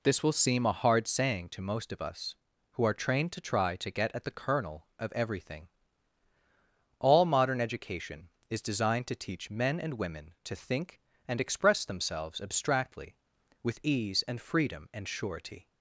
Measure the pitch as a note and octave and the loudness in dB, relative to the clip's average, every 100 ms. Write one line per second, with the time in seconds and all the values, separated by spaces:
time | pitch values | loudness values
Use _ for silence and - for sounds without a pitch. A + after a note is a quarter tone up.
0 | - C3+ D#3 - C3 B2 A#2+ F#2+ A#2+ A2+ | 4 4 2 2 2 4 2 4 6 6
1 | - - C3+ G2+ F2 - F#2+ A2+ - G2+ | 4 0 2 0 -4 -6 -4 -4 -4 -6
2 | D2+ - - - _ _ _ - A2+ G#2 | -6 -6 -12 -12 _ _ _ 0 2 2
3 | - C3 E3+ - - G#2+ F#2 F2+ G2+ - | 0 0 0 -6 -2 2 2 -2 -6 -2
4 | A2 B2 - - - C#3 F2+ D#2 _ - | -2 -2 -6 -6 -2 0 -2 -10 _ -8
5 | A2 A#2+ A2+ G2 - D#2 E2 _ _ _ | -4 -2 -2 -4 -6 -14 -14 _ _ _
6 | _ _ _ _ _ _ _ _ _ _ | _ _ _ _ _ _ _ _ _ _
7 | C3 D3+ F3+ C#3 C3 B2+ A2+ A#2 - F2 | 6 8 8 4 4 2 -2 -4 -6 -8
8 | - D#2+ F2+ _ _ A2+ - G2+ A2 A#2+ | -8 -12 -14 _ _ -4 -2 0 2 0
9 | A#2+ B2 - F#2 - G#2+ B2+ D#3+ D#3+ A#2+ | -2 -8 -6 -8 -8 -2 0 0 -4 -4
10 | F2+ D#2 D#2+ _ - G2+ - B2+ F3 _ | -4 -6 -14 _ -10 -10 -2 -2 -2 _
11 | _ _ - A#2+ B2 - G3 G#3 - F#2 | _ _ -6 -4 -2 4 4 4 -2 -4
12 | - D#2+ D#2+ - G2 - - C3 B2+ - | -4 -4 -6 -8 -4 -2 2 0 0 -10
13 | - _ _ _ _ _ A#2+ - D3+ C3+ | -14 _ _ _ _ _ -4 -2 0 0
14 | G#2 F#2 - A#2+ - E3 C#3+ D2+ D#2 G#2+ | 0 -2 -2 -6 0 0 0 -2 -10 -10
15 | G2+ - G#2 E2+ - - _ _ | -8 -4 -4 -4 -10 -14 _ _